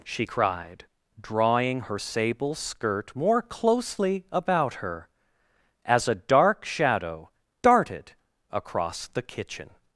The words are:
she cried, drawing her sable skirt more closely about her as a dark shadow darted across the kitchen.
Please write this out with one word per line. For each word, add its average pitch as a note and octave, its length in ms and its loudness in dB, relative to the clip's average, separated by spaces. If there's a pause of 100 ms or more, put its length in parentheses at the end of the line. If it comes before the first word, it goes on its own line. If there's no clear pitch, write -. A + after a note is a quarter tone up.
she - 220 -4
cried, F#2 600 -2 (360)
drawing A#2+ 600 2
her G#2 180 -6
sable A#2 580 -2
skirt - 600 -4
more G3+ 260 0
closely G#3+ 880 -2
about E3+ 440 0
her E2+ 340 -8 (760)
as A#2+ 220 2
a A#2 80 2
dark D3 500 4
shadow F2 680 -2 (300)
darted G3 520 4 (380)
across - 560 -4
the - 140 -6
kitchen. - 480 -12 (260)